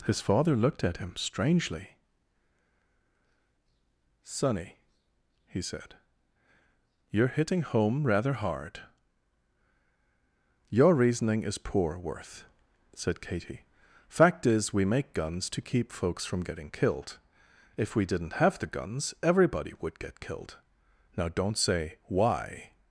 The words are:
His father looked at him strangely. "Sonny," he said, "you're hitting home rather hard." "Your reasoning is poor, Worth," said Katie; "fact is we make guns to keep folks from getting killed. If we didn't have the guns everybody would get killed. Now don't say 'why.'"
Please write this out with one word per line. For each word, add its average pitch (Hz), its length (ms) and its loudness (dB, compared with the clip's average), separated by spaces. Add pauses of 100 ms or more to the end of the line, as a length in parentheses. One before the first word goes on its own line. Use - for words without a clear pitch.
His 104 140 0
father 139 360 4
looked 117 280 2
at 87 140 0
him - 180 -10
strangely. - 760 0 (2250)
"Sonny," 104 560 -2 (680)
he - 160 -6
said, - 340 -12 (1160)
"you're 120 260 2
hitting 165 240 0
home 120 420 2
rather 123 300 2
hard." 85 480 -6 (1900)
"Your 147 260 8
reasoning 120 480 2
is - 260 -6
poor, 87 300 0
Worth," - 460 -10 (480)
said - 280 -4
Katie; - 440 -10 (440)
"fact 175 380 4
is 110 260 2
we 98 120 2
make 120 280 -2
guns 82 380 -4
to - 180 -8
keep 120 220 0
folks - 340 -4
from - 160 -4
getting 80 300 -10
killed. 80 480 -2 (580)
If - 180 -2
we 104 100 4
didn't 85 360 -2
have 180 160 4
the - 100 -6
guns 95 540 -8
everybody 165 600 2
would 80 180 -8
get - 200 -12
killed. - 380 -12 (580)
Now 85 140 -2
don't 98 280 -2
say 85 480 -2
'why.'" 98 680 -2 (180)